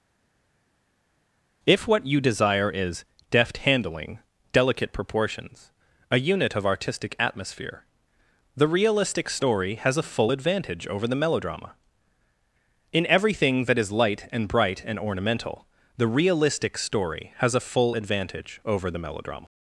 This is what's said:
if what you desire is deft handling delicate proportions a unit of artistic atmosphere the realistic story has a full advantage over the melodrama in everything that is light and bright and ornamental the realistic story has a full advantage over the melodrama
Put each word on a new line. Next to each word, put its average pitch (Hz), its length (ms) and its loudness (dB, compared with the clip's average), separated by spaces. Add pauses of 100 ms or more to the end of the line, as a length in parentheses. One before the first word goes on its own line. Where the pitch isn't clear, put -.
(1600)
if - 220 4
what 214 180 2
you 139 160 2
desire 104 500 2
is 90 340 -4 (260)
deft - 280 4
handling 92 600 -2 (340)
delicate 127 400 2
proportions - 760 -6 (400)
a 127 80 4
unit 151 380 0
of 101 100 -2
artistic - 540 -4
atmosphere - 640 -6 (720)
the 143 100 4
realistic 196 640 0
story 107 460 0
has - 200 0
a 120 60 0
full 117 300 2
advantage 135 580 -4
over 101 180 -4
the 127 120 -2
melodrama 92 560 -4 (1200)
in 165 140 2
everything 156 580 4
that 123 120 2
is 104 140 0
light 104 400 2
and 113 160 -2
bright 113 380 2
and 110 120 -6
ornamental 104 680 -4 (320)
the 120 100 2
realistic 151 680 2
story - 640 -4
has 120 140 2
a 123 60 2
full 120 360 0
advantage 98 720 -6
over 95 280 -2
the 85 80 -6
melodrama 73 480 -10 (180)